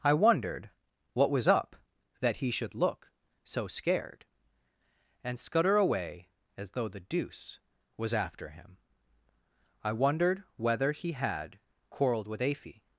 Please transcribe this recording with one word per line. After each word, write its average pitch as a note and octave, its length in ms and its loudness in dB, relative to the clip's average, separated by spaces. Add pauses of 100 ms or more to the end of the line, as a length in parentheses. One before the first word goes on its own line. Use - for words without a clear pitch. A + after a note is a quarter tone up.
I D3 120 6
wondered C3 560 2 (420)
what C3 160 4
was C3+ 180 2
up - 280 4 (460)
that A#2 160 0
he C3 120 -2
should A2+ 240 -4
look D3 380 -2 (320)
so G#2+ 240 -4
scared, - 560 -4 (960)
and B2 160 -6
scutter F3+ 380 2
away F#2 540 0 (260)
as G2+ 140 -8
though A#2 180 -4
the G2 140 -10
deuce - 580 -6 (380)
was A2+ 160 -2
after F2 340 -4
him; D2+ 300 -18 (1040)
I A2 80 0
wondered D#3+ 520 2 (120)
whether A#2 380 0
he E3+ 180 -6
had F#2 480 -4 (300)
quarreled A#2 380 0
with G#2+ 120 -6
Afy. C3 420 -4 (160)